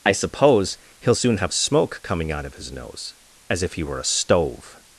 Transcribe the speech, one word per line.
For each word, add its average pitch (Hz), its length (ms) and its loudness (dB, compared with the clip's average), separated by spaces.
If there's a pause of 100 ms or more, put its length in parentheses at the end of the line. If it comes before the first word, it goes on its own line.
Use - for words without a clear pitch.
"I 104 60 6
suppose 101 640 2 (220)
he'll 120 160 2
soon 123 240 2
have 90 160 -2
smoke - 480 0
coming 82 300 -4
out 73 140 -6
of 71 100 -14
his 67 160 -14
nose, - 440 -14 (340)
as 90 140 0
if 85 100 -4
he 82 100 -6
were 69 160 -6
a 65 40 -8
stove. - 760 0 (180)